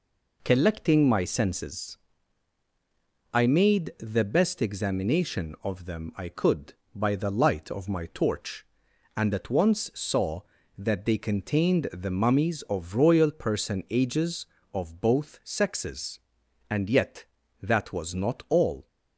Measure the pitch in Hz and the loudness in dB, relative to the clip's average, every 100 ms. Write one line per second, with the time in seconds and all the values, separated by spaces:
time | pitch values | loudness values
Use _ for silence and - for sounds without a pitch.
0 | _ _ _ _ - 123 185 214 - 156 | _ _ _ _ 2 4 4 0 2 4
1 | 143 107 90 - 101 90 71 - - - | 6 4 0 0 0 -2 -8 -10 -14 -18
2 | _ _ _ _ _ _ _ _ _ _ | _ _ _ _ _ _ _ _ _ _
3 | _ _ _ 120 120 151 208 202 160 - | _ _ _ 2 4 4 4 2 -2 -10
4 | 110 113 101 151 180 - 110 98 101 95 | -2 0 2 2 0 0 -4 -2 -2 0
5 | 98 160 165 - 80 - 101 92 85 82 | 0 0 0 -4 -6 -6 -8 -6 -8 -8
6 | 80 - 90 - 175 87 71 _ _ 101 | -8 -8 -10 -2 0 0 -6 _ _ -4
7 | 104 98 101 101 147 80 - 98 95 95 | -2 -2 -2 0 0 0 -6 -8 -4 -6
8 | 82 - 151 78 - - _ _ _ _ | -6 -2 -2 -2 -10 -14 _ _ _ _
9 | _ - 107 95 - 127 214 208 - - | _ -2 0 -2 0 2 4 2 -4 -10
10 | - 127 90 82 _ _ _ - 101 101 | -2 0 0 -4 _ _ _ -6 -2 -2
11 | 104 107 - 101 - 151 175 180 131 92 | 0 -2 0 -2 0 0 2 0 -2 -6
12 | 95 92 113 135 165 156 - 98 85 107 | -4 0 2 4 2 -4 -6 -6 -4 4
13 | 156 165 156 - 117 104 - 98 - 120 | 4 6 2 0 -4 -2 -2 -6 -2 0
14 | 127 151 170 170 - _ _ 98 85 82 | 0 0 -2 -6 -14 _ _ -8 -6 -2
15 | 113 131 151 - - - 208 - - 67 | 2 2 -2 -18 -14 -2 -2 -2 -8 -10
16 | - - _ _ _ _ _ 104 98 127 | -12 -14 _ _ _ _ _ -2 2 2
17 | - - - _ _ _ 98 113 - 90 | 2 -8 -20 _ _ _ -2 -2 0 -8
18 | 80 90 101 131 - 170 120 67 - _ | -6 -4 -4 -4 0 2 2 -2 -14 _
19 | _ | _